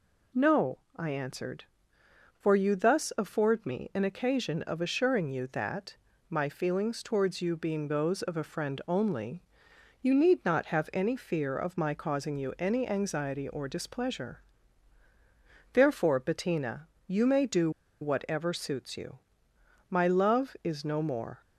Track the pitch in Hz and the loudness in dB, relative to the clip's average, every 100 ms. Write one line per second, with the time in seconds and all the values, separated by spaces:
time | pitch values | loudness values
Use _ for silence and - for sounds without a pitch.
0 | _ _ _ 247 294 302 139 131 _ - | _ _ _ 2 4 4 2 -4 _ -8
1 | 165 139 131 - 127 127 - _ _ _ | -4 -4 -6 -6 -8 -10 -16 _ _ _
2 | _ _ - _ 208 196 196 196 226 302 | _ _ -20 _ 4 4 4 4 4 4
3 | - - 202 - 214 220 - 127 - 196 | 0 -4 -2 2 2 2 -2 -6 -6 -2
4 | 196 190 247 269 220 151 - 160 170 - | -2 0 -2 0 -2 -4 -4 -4 -2 0
5 | 254 254 151 131 131 131 104 175 - - | 2 2 0 -4 -4 -4 -4 -4 -10 -20
6 | _ _ _ 160 143 - 180 185 214 226 | _ _ _ -2 -2 -2 -2 0 -2 -4
7 | - 208 190 - 175 165 165 156 147 147 | -2 0 0 0 -4 -2 -2 -2 -2 0
8 | 156 196 - 165 147 - 143 139 - 185 | 0 0 -4 -4 -6 -4 -4 -4 -2 0
9 | 220 127 107 170 _ _ _ - - _ | 2 -2 -6 -10 _ _ _ -20 -20 _
10 | 254 269 339 339 185 156 - 156 156 190 | 2 4 6 4 4 0 2 -2 0 -2
11 | 196 254 - 165 139 135 180 - 151 151 | 0 -2 -2 -2 0 -2 -2 -2 -2 -2
12 | 165 143 151 143 131 - 185 247 247 196 | -2 -2 -2 -4 -6 -2 -2 0 0 -2
13 | 196 151 139 139 139 151 139 170 - - | -2 -2 -4 -4 -6 -6 -6 -6 -8 -4
14 | 254 - 120 - _ _ _ _ _ _ | -4 -4 -10 -12 _ _ _ _ _ _
15 | _ _ _ _ _ - _ - 285 - | _ _ _ _ _ -20 _ 6 6 6
16 | 170 131 151 160 180 165 123 127 156 _ | 2 2 0 -2 -2 -2 -2 -6 -14 _
17 | - 190 247 277 277 180 160 - _ _ | -4 2 4 4 2 2 2 -2 _ _
18 | 147 135 - 156 170 170 - 135 - - | -2 -2 -2 -2 -2 -4 -4 -6 -6 -12
19 | - 127 _ _ _ _ _ _ _ 180 | -12 -14 _ _ _ _ _ _ _ 2
20 | 180 185 202 240 269 - 175 147 147 151 | 4 4 4 2 0 -6 -6 -4 -4 -2
21 | 156 120 113 - _ | -2 -4 -6 -12 _